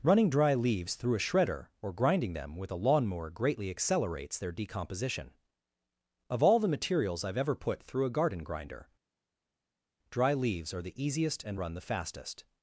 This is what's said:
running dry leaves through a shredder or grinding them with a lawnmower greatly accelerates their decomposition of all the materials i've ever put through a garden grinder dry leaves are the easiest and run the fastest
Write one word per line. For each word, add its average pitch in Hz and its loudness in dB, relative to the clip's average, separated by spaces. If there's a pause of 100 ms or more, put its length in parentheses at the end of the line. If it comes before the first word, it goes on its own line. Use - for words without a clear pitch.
running 196 6
dry 143 4
leaves 117 2
through 120 0
a 104 2
shredder 98 0 (120)
or 98 -6
grinding 123 2
them 73 -8
with 95 -6
a 90 -4
lawnmower 98 2
greatly 104 -2
accelerates 90 -2
their 90 -4
decomposition 95 -6 (960)
of 123 0
all 214 8
the 208 2
materials 123 0
i've 95 -2
ever 139 0
put - -4
through 135 -2
a 120 -4
garden 123 -2
grinder 76 -8 (1200)
dry 131 2
leaves 98 -2
are 90 -4
the 92 -6
easiest 147 -2
and 101 -6
run 85 -4
the 85 -6
fastest - -8 (200)